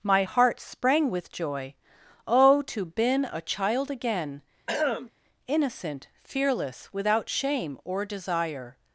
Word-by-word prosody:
My 195 -1 +5
heart 245 +6 +3
sprang 275 +2 +2
with 180 -1 -5
joy. 140 -4 -5 0.5
Oh, 270 +4 +7
to 215 -8 -5
been 245 +10 +1
a 165 - -7
child 220 - -1
again, 190 - -3 1.0
innocent, 245 - -2
fearless, 265 - -2
without 210 +3 +1
shame 270 - -1
or 190 +3 -3
desire! 170 - -4
205 Hz, 115 wpm, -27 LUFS, 165-260 Hz, 1.0 s, Oh